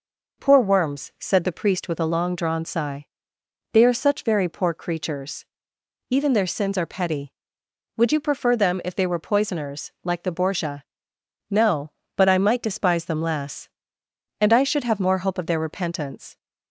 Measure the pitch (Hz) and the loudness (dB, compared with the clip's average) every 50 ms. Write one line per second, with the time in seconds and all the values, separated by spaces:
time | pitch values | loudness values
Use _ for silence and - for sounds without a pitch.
0 | _ _ _ _ _ _ _ _ - 269 277 269 226 190 196 190 170 147 143 139 | _ _ _ _ _ _ _ _ 4 6 6 6 6 4 2 2 2 0 -2 -8
1 | - - _ _ - - - 185 165 185 - - - 208 190 - - - 165 - | -10 -16 _ _ -4 0 0 2 2 0 -4 0 0 0 0 0 -2 -4 -2 -2
2 | 165 160 170 165 175 180 180 170 175 160 165 160 165 - - 170 151 143 139 143 | 0 0 0 0 0 -2 -2 -2 -2 -2 -2 -2 -4 -4 -4 -4 -4 -4 -6 -8
3 | 147 _ _ _ _ _ _ _ _ _ _ _ _ _ - 220 233 247 240 - | -12 _ _ _ _ _ _ _ _ _ _ _ _ _ 4 6 6 6 4 2
4 | - 285 285 - - 226 214 208 185 170 - - 185 175 160 - - - 165 160 | 0 0 0 2 -2 0 0 2 0 -2 -2 -2 -2 -2 -2 -4 -6 -6 -4 -4
5 | - - 147 139 139 143 - - - _ _ _ _ _ _ _ _ _ _ _ | -4 -6 -6 -6 -6 -10 -12 -14 -16 _ _ _ _ _ _ _ _ _ _ _
6 | _ _ 247 277 285 285 254 214 185 180 - - 208 196 196 185 170 - - - | _ _ -2 0 2 2 2 2 0 0 -2 -2 -2 -2 0 -2 -4 -4 -4 -4
7 | 180 165 156 143 143 - _ _ _ _ _ _ _ _ _ _ _ _ _ - | -2 -2 -2 -4 -6 -10 _ _ _ _ _ _ _ _ _ _ _ _ _ 0
8 | 226 233 294 302 - 302 285 - - 247 247 214 208 180 180 190 - 180 - - | 2 2 2 0 0 -2 -4 0 0 0 2 2 2 0 0 -2 -4 -4 -2 -2
9 | 185 180 175 165 - - 208 202 214 - 190 165 147 143 143 143 - - _ _ | -2 0 -2 -4 -2 0 0 0 0 0 -4 -4 -4 -6 -8 -10 -12 -14 _ _
10 | _ 180 175 - - 185 165 185 180 190 196 - - 147 143 143 _ _ _ _ | _ -4 -4 -2 -2 -4 -2 0 0 0 0 -2 -4 -4 -6 -8 _ _ _ _
11 | _ _ _ _ _ _ _ _ _ _ 190 208 226 214 165 143 147 156 _ _ | _ _ _ _ _ _ _ _ _ _ 2 2 4 4 2 0 -4 -8 _ _
12 | _ _ _ - 190 185 190 185 196 202 240 240 - 220 - - - 180 175 170 | _ _ _ 2 4 4 4 4 4 2 2 0 -2 -6 -4 0 0 2 2 0
13 | - - 160 156 165 165 160 147 139 143 - - - _ _ _ _ _ _ _ | -2 -2 -4 -2 -2 -2 -2 -4 -6 -8 -10 -14 -16 _ _ _ _ _ _ _
14 | _ _ _ _ _ _ _ _ - 214 220 254 277 - - 294 247 240 220 196 | _ _ _ _ _ _ _ _ 2 4 4 2 2 0 -2 -2 0 0 -2 0
15 | 185 185 190 180 175 196 185 - 175 160 170 156 160 156 - - 185 165 - - | 2 0 0 0 -2 -4 -4 -4 -4 -2 -2 -2 -2 -4 -4 -6 -6 -4 -4 -4
16 | 151 139 - - - - - _ _ _ _ _ _ _ | -6 -6 -8 -12 -16 -20 -20 _ _ _ _ _ _ _